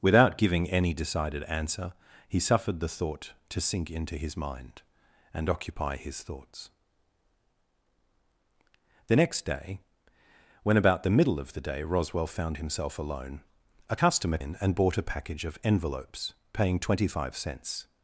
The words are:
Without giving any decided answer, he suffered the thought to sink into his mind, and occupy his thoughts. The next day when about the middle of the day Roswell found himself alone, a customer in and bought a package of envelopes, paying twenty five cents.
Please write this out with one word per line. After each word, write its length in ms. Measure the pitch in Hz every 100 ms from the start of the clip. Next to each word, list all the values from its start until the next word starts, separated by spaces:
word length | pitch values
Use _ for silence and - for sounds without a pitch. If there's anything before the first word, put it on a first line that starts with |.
Without 360 | 95 110 127 -
giving 300 | 104 85 87
any 240 | 92 90
decided 500 | 78 78 82 76 71
answer, 500 | 69 78 78 - 92 - _ - _
he 120 | 92
suffered 400 | - 117 - 85
the 100 | 82
thought 440 | - 82 76 - - _
to 120 | -
sink 300 | - 95 80
into 260 | 80 80 78
his 180 | 78
mind, 460 | 80 73 64 64 - _ _ _ _ _
and 140 | 80 82
occupy 480 | 85 - - 71
his 280 | 69 73 69
thoughts. 480 | - 71 65 - - _ _ _ _ _ _ _ _ _ _ _ _ _ _ _ _ _ _ _ _ _ _ _ -
The 80 |
next 300 | 117 143 -
day 360 | - 71 71 98 _ _ _ _ _ _ _ _
when 140 | 104 107
about 240 | 98 90
the 80 | 92
middle 300 | 110 160 78
of 140 | 69
the 80 | -
day 200 | 78 69
Roswell 460 | 78 90 80 87 80
found 300 | - 82 76
himself 420 | 80 - 73 -
alone, 420 | 76 71 65 71 _ _ _ _ -
a 60 |
customer 460 | 113 175 - 87 80
in 180 | 69 90
and 160 | 95 90
bought 200 | 92 -
a 60 |
package 420 | 80 - - 78
of 140 | 82 -
envelopes, 680 | 110 101 80 65 65 - - - _
paying 260 | - 95 90
twenty 280 | - 98 101
five 280 | - 67 -
cents. 520 | 82 64 - - - _